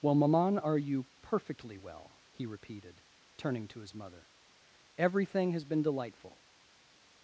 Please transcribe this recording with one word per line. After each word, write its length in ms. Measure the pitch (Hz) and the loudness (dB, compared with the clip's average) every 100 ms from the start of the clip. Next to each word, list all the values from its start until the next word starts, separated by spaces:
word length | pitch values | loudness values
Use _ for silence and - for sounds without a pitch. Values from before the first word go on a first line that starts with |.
"Well, 140 | 147 | 6
maman, 420 | 147 147 160 185 202 | 6 8 6 4 2
are 220 | 151 151 | 2 0
you 260 | 143 135 127 - | 0 -2 -4 -16
perfectly 560 | - 208 - 143 120 | -2 -2 -2 -10 -10
well?" 460 | 98 92 80 80 - - | -14 -14 -16 -18 -20 -20
he 140 | - | -10
repeated, 580 | 120 104 - 104 92 85 - - - | -8 -8 -12 -14 -14 -20 -20 -20 -20
turning 320 | - 156 123 104 | -6 -4 -4 -6
to 140 | 117 | -12
his 120 | 101 | -14
mother. 360 | 107 98 85 - _ - - _ - _ - | -12 -14 -16 -20 _ -20 -20 _ -20 _ 0
"Everything 540 | 175 196 196 196 180 | 2 2 0 0 0
has 140 | 170 | -2
been 160 | 143 156 | 0 2
delightful. 640 | 151 135 120 - 92 - - - - - - - - - | 2 0 -6 -10 -20 -20 -20 -20 -20 -20 -20 -20 -20 -20